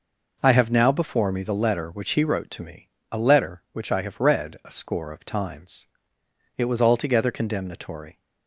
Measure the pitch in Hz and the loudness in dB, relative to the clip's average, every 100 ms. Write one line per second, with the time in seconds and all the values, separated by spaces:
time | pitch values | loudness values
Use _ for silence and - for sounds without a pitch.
0 | _ _ _ _ 135 123 113 120 120 143 | _ _ _ _ 4 6 4 4 4 2
1 | 165 120 98 95 95 101 113 90 82 90 | -2 0 0 -2 -4 -2 0 -2 -4 -8
2 | 101 - 156 95 - - 85 80 _ _ | -2 0 0 -2 -4 -12 -12 -14 _ _
3 | _ 113 117 143 90 90 _ - - 98 | _ -2 4 4 4 -10 _ -12 -2 -2
4 | 95 - 135 117 78 78 - - - 92 | -2 0 2 2 -4 -12 -8 -8 -4 -6
5 | 78 76 - 104 92 76 85 - - _ | -6 -12 -6 -4 -4 -8 -12 -12 -12 _
6 | _ _ _ _ _ - 120 117 117 120 | _ _ _ _ _ -4 -2 4 4 4
7 | 139 120 120 - 110 104 92 85 - 80 | 2 2 2 -2 -4 -2 -4 -10 -10 -12
8 | 78 _ _ _ | -12 _ _ _